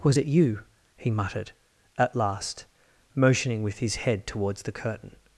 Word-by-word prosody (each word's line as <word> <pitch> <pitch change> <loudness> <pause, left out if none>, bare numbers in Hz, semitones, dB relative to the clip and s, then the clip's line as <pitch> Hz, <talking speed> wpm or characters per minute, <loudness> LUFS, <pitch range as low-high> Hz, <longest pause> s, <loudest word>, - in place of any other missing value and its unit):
"Was 145 -2 +6
it 140 - +3
you?" 140 - +4 0.3
he 125 - -2
muttered, 105 -3 -3 0.5
at 125 0 +3
last, 100 -4 -2 0.5
motioning 130 -4 +4
with 105 +1 -4
his 115 -4 -1
head 110 -5 -1
towards 100 -2 -3
the - - -6
curtain. - - -8
115 Hz, 155 wpm, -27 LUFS, 100-130 Hz, 0.5 s, Was